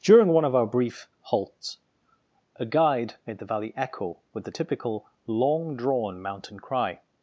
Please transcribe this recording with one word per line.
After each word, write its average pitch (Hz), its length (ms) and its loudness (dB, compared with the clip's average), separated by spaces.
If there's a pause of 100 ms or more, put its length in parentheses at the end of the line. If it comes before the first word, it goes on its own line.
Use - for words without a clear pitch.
During 214 280 8
one 160 160 4
of 131 100 0
our 123 100 4
brief 120 420 -2 (140)
halts, - 560 -6 (760)
a 127 100 -6
guide 131 500 0 (120)
made 110 100 -10
the 107 80 -12
valley 107 320 -4
echo - 440 -6 (120)
with 113 120 -8
the - 60 -8
typical, 123 600 -6 (180)
long 143 480 -2
drawn 117 460 -4
mountain 98 400 -12
cry. 113 400 -4 (220)